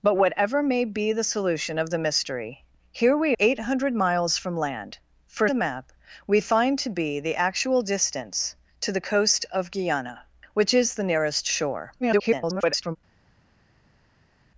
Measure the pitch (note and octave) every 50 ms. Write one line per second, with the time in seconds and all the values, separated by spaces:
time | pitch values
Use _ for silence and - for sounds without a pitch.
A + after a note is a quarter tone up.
0 | - G3+ G3+ F#3 G3 F#3 - - G3+ G#3 B3+ D4 D4 C#4 B3+ B3 B3 A3 G3 G#3+
1 | G#3 G#3+ A3 A3+ A3 - - A3 G3 F#3 E3 D3+ - - D#3 D#3+ D#3+ D#3+ F3 E3
2 | D#3+ D#3 D3 - - - C3+ B2 A2+ A2 - - - _ _ _ _ _ _ -
3 | A#3 B3 C#4+ D4 D#4+ D#4 B3+ - G3+ A#3 C4+ A#3 A3 A3+ C4+ B3+ C4+ C#4 A#3+ A3
4 | F#3+ F3+ F3 F3 F3 E3+ E3+ - - F#3 F3 E3 D3+ C#3+ C3 A2 G2+ G2+ - -
5 | _ _ _ _ _ _ - - A3 G#3+ C#4 A#3+ F#3 D3+ B2+ C3 - _ _ _
6 | _ - - - _ - G3+ G#3+ G#3 - A3+ A3 A#3+ C4 C#4 C4+ - B3+ F#3+ F3
7 | E3 D3+ C#3+ D3 C#3+ D#3+ D3+ - F3 F#3 F#3+ - - C4 C4 B3+ A3+ F#3+ G3+ G3
8 | - - - C3+ A#2+ G#2 - - - - - _ _ _ _ _ - - F#3+ F#3+
9 | - - G#3+ G3+ G#3 G#3+ - - - - - F#3+ F#3 F3+ - G3 F#3 F3 D3+ C#3
10 | B2 B2 A#2+ - - _ _ _ - - _ G#3+ G#3 G#3 B3 B3 B3 A#3 - -
11 | G3+ F#3 E3 D#3 D#3 D3+ D3 - - - - - D#3+ C#3 B2 E2 D#2+ - - _
12 | B3+ A#3 G#3+ G#3 - A3+ A3+ - E3+ E3+ F3+ F#3 F#3 E3 D#3 - - E3+ E3 _
13 | _ _ _ _ _ _ _ _ _ _ _ _ _ _ _ _ _ _ _ _
14 | _ _ _ _ _ _ _ _ _ _ _